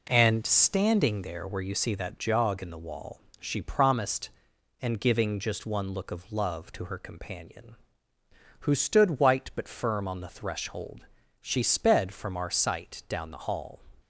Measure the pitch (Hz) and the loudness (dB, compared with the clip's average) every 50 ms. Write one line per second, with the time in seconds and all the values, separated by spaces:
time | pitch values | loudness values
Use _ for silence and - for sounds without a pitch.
0 | _ - 131 120 117 113 113 113 - - - - - - - 190 202 220 226 208 | _ 2 4 6 6 6 4 2 0 2 4 4 4 4 4 2 2 4 4 4
1 | 156 117 104 101 92 85 87 87 85 98 104 95 92 95 98 - - 120 104 90 | 4 2 2 -2 -4 -6 -6 -6 -6 -4 -4 -4 -2 -2 -2 -2 0 -2 -2 -2
2 | 92 90 - _ - 113 107 117 120 104 98 92 92 87 85 80 82 82 76 73 | -4 -6 -6 _ -2 2 2 4 2 2 0 -2 -6 -10 -10 -10 -8 -8 -8 -8
3 | - - - _ _ - - _ - - - 110 - - - - 135 135 131 120 | -10 -12 -12 _ _ -20 -20 _ -10 -6 -6 -4 -4 -4 2 4 6 6 6 2
4 | 104 - - - - - _ _ _ _ _ _ _ _ _ _ - 120 117 104 | 0 -4 -4 -6 -8 -12 _ _ _ _ _ _ _ _ _ _ -2 -2 -2 2
5 | - 123 117 113 113 107 104 101 - 113 101 - - 113 107 101 98 95 95 95 | 4 4 4 4 4 2 0 -2 -2 -4 -4 -4 -4 -2 -2 -2 0 -2 -4 -4
6 | 90 - 92 90 92 - 107 107 104 90 85 82 85 - - - 92 85 98 87 | -4 -6 -8 -10 -8 -6 -2 0 0 0 -2 -4 -10 -12 -10 -10 -8 -6 -8 -10
7 | - - 90 - - - 98 85 82 - - - - 113 117 - - _ _ _ | -10 -14 -12 -12 -10 -10 -10 -12 -12 -16 -18 -18 -18 -18 -20 -20 -20 _ _ _
8 | _ _ _ _ _ _ _ _ - - - - - - 143 - - - - 214 | _ _ _ _ _ _ _ _ -20 -20 -20 -4 0 0 2 2 0 4 6 6
9 | 214 185 156 - 147 131 131 135 - - - - - - - - - 117 107 104 | 6 6 4 4 6 6 6 4 -2 -6 -6 -6 -6 -6 -8 -2 -2 0 0 0
10 | 98 95 92 92 90 90 - - 107 95 80 - - - - 95 85 - - - | -2 -2 -4 -4 -8 -10 -12 -6 -6 -6 -4 -4 -8 -8 -6 -8 -8 -8 -10 -16
11 | - - - _ _ _ _ _ _ - - 131 117 - - - - 220 220 131 | -20 -20 -20 _ _ _ _ _ _ -2 0 0 2 0 0 4 4 6 6 6
12 | 98 95 - - - 101 92 90 90 87 - - - 117 90 85 90 _ - - | 4 -2 -6 -8 -8 -6 -4 -4 -4 -2 -2 0 0 0 -2 -4 -6 _ -18 -18
13 | _ _ - 85 82 80 78 - - - 101 82 73 - - - - - - - | _ _ -6 -6 -6 -8 -12 -8 -4 -4 -4 -4 -6 -10 -16 -18 -20 -20 -20 -20
14 | _ | _